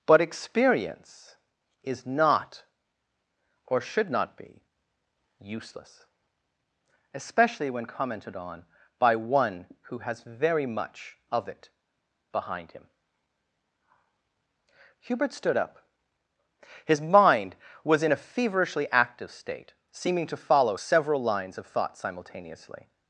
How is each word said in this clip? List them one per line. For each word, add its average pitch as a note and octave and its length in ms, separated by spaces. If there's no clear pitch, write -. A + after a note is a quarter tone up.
But D#3 160
experience E3 1120
is B2+ 220
not, C3+ 580
or B2+ 140
should G#3 280
not A2 280
be, - 240
useless, - 640
especially D#3 580
when A#2+ 140
commented A2 520
on F2 260
by A#2+ 160
one A2+ 520
who A#2+ 160
has A#2 260
very C#3 420
much - 500
of G#2 180
it - 200
behind F2+ 400
him.' - 140
Hubert B3 320
stood D3 240
up. - 260
His D3+ 160
mind D#3 540
was D3+ 200
in D#3 100
a C3 40
feverishly F#3 760
active A#2+ 400
state, - 420
seeming F3 360
to C#3+ 100
follow B2+ 400
several D3+ 480
lines G2 360
of G#2 80
thought - 300
simultaneously. F2+ 920